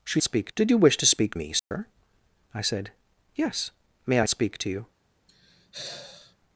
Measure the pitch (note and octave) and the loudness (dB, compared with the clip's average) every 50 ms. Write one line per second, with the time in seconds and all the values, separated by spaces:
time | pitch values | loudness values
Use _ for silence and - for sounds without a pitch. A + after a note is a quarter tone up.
0 | _ - - D#3+ - - - A2+ G2 - _ - A3 A3+ B3 A3+ F3+ C#3+ - - | _ -2 -2 0 0 2 0 -2 -2 -2 _ 0 4 4 6 8 8 6 6 6
1 | - - - - A2+ G#2 - E2+ D2+ D2+ - - _ _ - F#3+ A3 _ _ _ | 2 2 2 2 0 -2 -2 -6 -8 -4 -4 -6 _ _ -8 -8 -8 _ _ _
2 | _ _ _ _ _ _ _ _ _ _ - A2 G#2 - A#2 G2 G2+ - _ _ | _ _ _ _ _ _ _ _ _ _ -8 -6 -4 -4 -4 -4 -6 -10 _ _
3 | _ _ _ _ _ _ _ - D#4+ - - - - - _ _ _ _ _ _ | _ _ _ _ _ _ _ -2 -2 -2 -2 -6 -10 -10 _ _ _ _ _ _
4 | _ - B2+ B2 A2+ G#2+ - - A2+ G2 - - - G#2 F#2+ G2 A2+ _ _ _ | _ 0 2 2 2 0 0 -2 -2 -2 -2 -6 -8 -6 -6 -8 -10 _ _ _
5 | _ _ _ _ _ _ _ _ _ _ _ _ _ _ - - - - - - | _ _ _ _ _ _ _ _ _ _ _ _ _ _ -16 -14 -14 -14 -14 -16
6 | - - - - - - _ _ _ _ _ | -18 -20 -20 -20 -20 -20 _ _ _ _ _